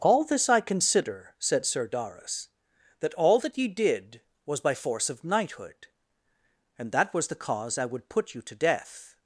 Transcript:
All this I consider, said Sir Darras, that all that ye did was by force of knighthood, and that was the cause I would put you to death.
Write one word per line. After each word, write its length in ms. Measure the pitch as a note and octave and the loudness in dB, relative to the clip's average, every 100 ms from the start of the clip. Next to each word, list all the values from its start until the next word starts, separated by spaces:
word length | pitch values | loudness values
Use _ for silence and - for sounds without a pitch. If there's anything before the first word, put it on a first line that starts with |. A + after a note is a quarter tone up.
All 220 | E3 B3+ | 6 4
this 260 | D#4 C#4+ - | 4 0 4
I 120 | A#3 | 4
consider, 720 | - F#3+ - G3+ - G2 - _ | 4 0 4 2 0 -10 -16 _
said 260 | - C#3 | 0 0
Sir 240 | - C#3 A2+ | 0 -2 -2
Darras, 600 | B2 A2 F2 - - - _ _ _ _ _ | -4 -6 -10 -10 -10 -10 _ _ _ _ _
that 120 | D#3 | -6
all 260 | - E3 A3 | 4 6 6
that 180 | D#4 - | 2 -2
ye 100 | B3+ | -4
did 540 | F#3 G#3 G#2+ G2 A#2 _ _ - | 0 0 0 -4 -20 _ _ -8
was 120 | D3 | -2
by 140 | D3+ | -2
force 380 | C3 C3+ A2+ - | -2 -4 -2 -4
of 120 | B2 | -4
knighthood, 640 | E3 G#3+ F#3 - F2 - - _ _ _ _ _ _ _ _ - | -2 -2 -2 -10 -16 -16 -20 _ _ _ _ _ _ _ _ -12
and 140 | A#2 | -2
that 220 | C3 G3 | 2 2
was 140 | F3+ - | 0 -4
the 80 | |
cause 420 | D#3+ - A2 A#2 C3+ | -6 -4 -4 -2 -4
I 80 | |
would 240 | B2 B2 _ | -4 -6 _
put 240 | A3 G#3 | -4 -4
you 80 | B2 | -12
to 140 | - | -14
death. 600 | G#2+ D#3+ C3+ - - - _ | -2 0 0 -6 -18 -20 _